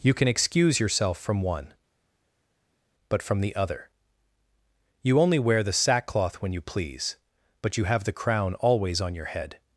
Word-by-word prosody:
You 135 +1 +6
can 135 +1 +2
excuse 160 +5 +4
yourself 95 -4 +1
from 105 -2 -2
one, 85 -6 -5 1.3
but - - -1
from 100 - -2
the 100 0 -3
other. 95 -1 -4 1.1
You 130 +2 +5
only 170 0 +5
wear 115 -4 +3
the 100 - -3
sackcloth 105 -1 +1
when 95 -2 -4
you 90 - -6
please, 75 -8 -5 0.4
but - - -3
you - - +1
have 115 -2 0
the - - -2
crown 105 -5 -1
always 100 -8 +2
on 90 -3 -4
your 80 -3 -10
head." - - -8
105 Hz, 165 wpm, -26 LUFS, 90-120 Hz, 1.3 s, You